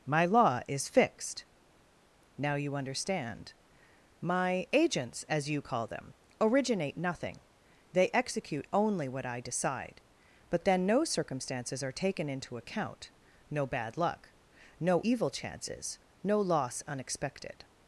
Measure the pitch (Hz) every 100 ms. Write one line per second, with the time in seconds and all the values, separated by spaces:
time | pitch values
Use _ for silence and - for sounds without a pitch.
0 | - 156 175 233 202 123 - 139 - 262
1 | 190 - - - - _ _ _ _ _
2 | _ _ _ - 143 143 143 139 131 139
3 | - 190 117 - - - _ _ - _
4 | _ _ 160 180 185 185 185 269 320 175
5 | 120 - - 151 143 147 - 123 113 82
6 | - - _ _ 220 269 254 208 143 -
7 | 180 160 107 - _ _ _ _ _ 180
8 | 185 220 247 220 - 147 - 196 214 190
9 | 135 131 127 120 123 - 160 123 87 -
10 | _ _ _ - _ 175 - 185 185 240
11 | 320 - 147 131 - 127 120 131 135 -
12 | 190 185 147 135 - 117 - 220 151 -
13 | - _ _ _ _ 147 135 135 113 151
14 | 165 - - _ _ - - - 165 175
15 | 214 240 151 - 104 - - - - -
16 | _ _ 190 208 190 160 123 - - 139
17 | - - 139 - - - - _